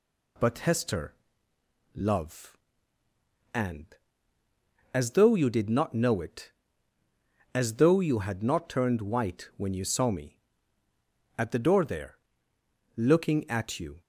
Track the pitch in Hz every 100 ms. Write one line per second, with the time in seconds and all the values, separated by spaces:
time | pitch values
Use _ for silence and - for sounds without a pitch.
0 | _ _ _ _ 117 - 165 165 - 95
1 | 73 _ _ _ _ _ _ _ _ -
2 | 101 98 76 - - _ _ _ _ _
3 | _ _ _ _ _ 120 98 78 82 -
4 | _ _ _ _ _ _ _ _ _ 131
5 | 120 - 220 214 131 113 104 120 156 113
6 | 120 101 80 - - _ _ _ _ _
7 | _ _ _ _ _ 127 120 113 160 190
8 | 175 113 98 95 113 165 - 135 127 117
9 | 101 117 104 - - - 98 95 95 -
10 | 127 92 73 _ _ _ _ _ _ _
11 | _ _ _ - 113 123 135 196 143 85
12 | 69 _ _ _ _ _ _ _ _ -
13 | 117 165 - 151 - 117 - - 78 78